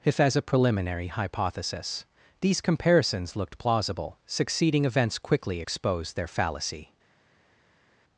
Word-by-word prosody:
If 150 Hz, -, +2 dB
as 140 Hz, -2 st, +5 dB
a 145 Hz, -, +4 dB
preliminary 95 Hz, -11 st, +1 dB
hypothesis 85 Hz, -, -4 dB, 0.3 s
these 190 Hz, -2 st, +2 dB
comparisons 155 Hz, -, +3 dB
looked 100 Hz, -2 st, -6 dB
plausible, 115 Hz, -3 st, -1 dB
succeeding 155 Hz, -3 st, +2 dB
events 125 Hz, -5 st, +2 dB
quickly 100 Hz, -, -1 dB
exposed 85 Hz, +1 st, -3 dB
their -, -, -4 dB
fallacy. -, -, -3 dB
120 Hz, 110 wpm, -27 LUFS, 95-150 Hz, 0.3 s, as